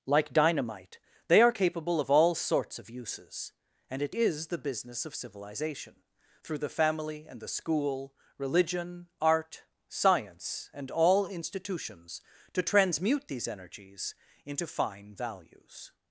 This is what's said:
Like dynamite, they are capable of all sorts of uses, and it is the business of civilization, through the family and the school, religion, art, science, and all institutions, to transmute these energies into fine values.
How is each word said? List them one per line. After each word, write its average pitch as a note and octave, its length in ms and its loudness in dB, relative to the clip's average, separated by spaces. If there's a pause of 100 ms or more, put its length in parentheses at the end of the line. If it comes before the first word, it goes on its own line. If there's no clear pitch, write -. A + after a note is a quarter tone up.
Like D3 260 2
dynamite, C3 640 0 (300)
they F#3 140 8
are A#3 100 8
capable E3+ 500 0
of C3 100 -2
all E3 240 8
sorts - 460 -2
of G#2+ 100 -16
uses, - 600 -10 (380)
and C3+ 120 -4
it C#3+ 140 -2
is E3+ 320 2
the E3+ 120 -4
business B2 460 -6
of D3 120 -8
civilization, G#2+ 800 -8 (460)
through D3+ 160 -4
the C#3+ 100 -2
family D#3 580 0
and B2 140 -14
the G#2+ 80 -10
school, C#3 640 -2 (240)
religion, F3 680 -2 (160)
art, D#3+ 400 2 (260)
science, A2+ 840 0
and C3+ 160 -8
all F#3 360 4
institutions, E3+ 960 -8 (320)
to F#3 80 0
transmute G3 680 0
these A#2+ 200 -6
energies G2 680 -12 (300)
into C#3+ 220 -6
fine G#2 480 -6
values. - 760 -12 (180)